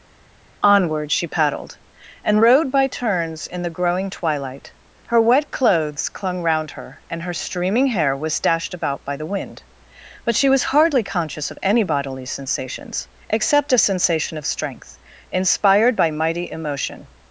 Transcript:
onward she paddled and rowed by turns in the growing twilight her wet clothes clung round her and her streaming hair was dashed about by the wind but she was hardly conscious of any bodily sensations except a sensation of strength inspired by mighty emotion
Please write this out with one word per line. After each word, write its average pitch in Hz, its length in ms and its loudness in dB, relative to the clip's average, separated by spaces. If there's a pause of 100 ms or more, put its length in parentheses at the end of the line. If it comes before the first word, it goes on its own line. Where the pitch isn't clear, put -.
(600)
onward 160 480 4
she - 160 -2
paddled - 520 -2 (440)
and 214 220 4
rowed 254 300 6
by 269 160 2
turns 175 580 -4
in 175 160 -6
the 175 80 -2
growing 180 400 -2
twilight 139 640 -4 (320)
her 233 160 4
wet 233 300 4
clothes 160 580 2
clung 185 320 -4
round 160 300 0
her 131 280 -12 (120)
and 170 100 -6
her 175 120 -6
streaming 190 520 0
hair 165 320 2
was 151 220 -4
dashed 170 340 0
about 151 320 -4
by 143 120 -4
the 151 100 -6
wind 147 340 -6 (640)
but 226 100 0
she 277 140 2
was 262 140 4
hardly 294 400 4
conscious 156 480 -4
of - 100 -14
any 214 220 2
bodily 139 420 -2
sensations - 840 -8 (220)
except 285 420 2
a 254 60 4
sensation 175 580 0
of 151 120 -6
strength - 500 -8 (340)
inspired 202 640 4
by 175 140 2
mighty 165 400 -2
emotion 151 580 -6 (240)